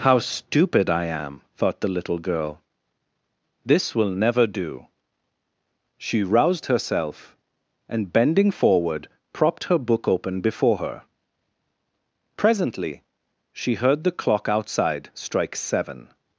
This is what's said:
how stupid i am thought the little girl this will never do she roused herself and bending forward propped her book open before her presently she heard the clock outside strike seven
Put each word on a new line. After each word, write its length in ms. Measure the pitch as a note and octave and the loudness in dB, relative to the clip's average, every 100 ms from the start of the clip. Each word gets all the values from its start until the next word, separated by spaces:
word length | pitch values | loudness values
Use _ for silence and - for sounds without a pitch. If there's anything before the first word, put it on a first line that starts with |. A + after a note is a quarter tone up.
how 160 | C#3 B2+ | 4 2
stupid 720 | - - _ C#3+ F3+ A2 F2+ | 2 -10 _ 0 4 2 2
i 160 | E2+ | 0
am 380 | E2+ D#2+ D2 C#2 _ | -2 -4 -6 -12 _
thought 260 | _ G2+ - | _ -2 0
the 120 | G2+ | -2
little 240 | F2+ - E2+ | -2 -4 -4
girl 460 | F#2 E2 D#2 D2+ _ _ _ _ _ _ _ _ _ _ A2+ | -2 -2 -4 -8 _ _ _ _ _ _ _ _ _ _ 0
this 280 | E3+ - | 2 2
will 180 | A#2 G#2 | 0 0
never 340 | F#2 A2 A#2+ A2+ | 2 2 2 0
do 400 | G2 E2 B1+ - _ _ _ _ _ _ _ _ _ _ _ | 0 -6 -8 -16 _ _ _ _ _ _ _ _ _ _ _
she 260 | - A2+ | -4 -2
roused 440 | F#2+ A2 D3+ F#3 - | 2 2 2 0 0
herself 680 | A#2+ - F#2 D#2 - - _ _ _ _ _ - | -2 0 -2 -2 -8 -20 _ _ _ _ _ -8
and 260 | A2+ F#2+ | -6 0
bending 380 | A2+ C3 E3 G3+ | 2 4 4 2
forward 600 | - A2+ F#2 E2+ D#2 - _ _ | 2 4 4 2 -4 -10 _ _
propped 300 | - D#3 - | 0 0 0
her 140 | - E3+ | -2 0
book 280 | A#2 A2+ - | 2 0 2
open 340 | F#2 F#2+ F#2+ | 0 -2 -2
before 380 | A2 - B2+ G2 | -4 2 0 2
her 260 | D#2 G#1+ _ _ _ _ _ _ _ _ _ _ _ _ _ | -4 -10 _ _ _ _ _ _ _ _ _ _ _ _ _
presently 680 | - G#3+ G#3+ D3+ G2 E2+ C#2 _ _ _ _ _ | 0 0 2 -2 -4 -8 -8 _ _ _ _ _
she 220 | - - | -8 -4
heard 280 | G2+ B2+ D3+ | 0 0 2
the 80 | E3+ | -2
clock 380 | - - G#2 - | -2 0 0 0
outside 600 | G#2+ G#2+ - E2+ D2 - | -2 -2 -2 0 -2 -10
strike 400 | - - G2 E2 | -18 -4 -2 -2
seven 540 | - - G2+ F2 C2+ A#1 _ _ | -6 -4 -2 -4 -10 -18 _ _